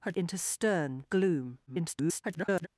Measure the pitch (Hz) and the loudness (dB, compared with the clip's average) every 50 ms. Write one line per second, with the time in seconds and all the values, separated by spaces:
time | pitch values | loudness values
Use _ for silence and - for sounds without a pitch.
0 | - 202 175 190 175 170 190 185 - - - - - 220 202 170 151 135 131 131 | -4 -2 0 0 -2 -2 -2 -4 -4 -4 -2 0 2 2 2 2 0 0 -4 -6
1 | 135 _ - 190 190 190 170 139 127 123 123 - _ - 127 131 165 - - - | -6 _ 2 4 4 4 4 2 0 -4 -10 -14 _ -6 -4 -2 -2 -2 -2 0
2 | 143 165 - - - 220 185 156 185 - 196 175 165 - _ | 0 0 0 0 -6 -6 -6 -2 0 2 2 0 0 -4 _